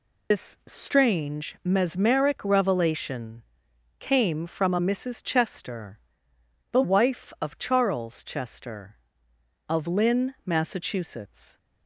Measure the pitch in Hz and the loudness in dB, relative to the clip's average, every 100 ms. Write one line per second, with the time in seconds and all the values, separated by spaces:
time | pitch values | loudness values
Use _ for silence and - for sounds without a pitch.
0 | _ _ _ 208 - - - - - 277 | _ _ _ -2 -2 -12 -14 -10 0 4
1 | 254 180 147 147 - - 180 190 180 180 | 4 2 -2 -6 -8 -6 0 2 2 2
2 | 214 269 277 285 202 196 190 185 170 156 | 2 4 2 0 2 4 4 4 2 0
3 | - 127 113 113 _ _ _ _ _ _ | -4 -6 -8 -12 _ _ _ _ _ _
4 | - 269 202 151 170 - 185 180 180 202 | 0 2 2 0 -4 0 2 2 0 -2
5 | 247 240 - 254 233 - - 117 104 104 | -4 -6 0 2 2 -2 -6 -10 -10 -16
6 | _ _ _ _ _ _ _ 254 180 190 | _ _ _ _ _ _ _ 2 4 4
7 | 254 254 - - 170 - - 254 233 135 | 4 0 -12 -6 -6 -6 0 2 2 -2
8 | 117 - - 147 123 - 127 107 98 - | -4 -10 -8 -6 -6 -8 -8 -10 -12 -20
9 | _ _ _ _ _ _ - 165 156 185 | _ _ _ _ _ _ -4 -2 0 0
10 | 226 247 262 - - 160 160 175 - 190 | 2 2 0 -4 -2 0 0 -4 -4 -4
11 | 170 - 101 - - - _ _ | -4 -8 -12 -16 -20 -20 _ _